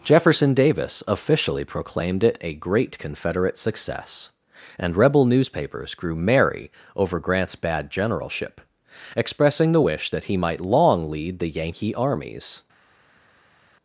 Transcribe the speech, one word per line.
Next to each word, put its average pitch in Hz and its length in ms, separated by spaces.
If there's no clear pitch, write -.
Jefferson 151 520
Davis 131 520
officially 95 560
proclaimed 90 600
it 117 180
a 82 120
great 92 440
Confederate 87 600
success, - 720
and 87 160
Rebel 135 300
newspapers 120 680
grew 85 220
merry 98 560
over 90 240
Grant's 92 360
bad 78 360
generalship, - 680
expressing 151 580
the 165 80
wish 78 300
that - 160
he 101 120
might 82 240
long 98 500
lead 82 300
the 85 80
Yankee 82 440
armies! 73 680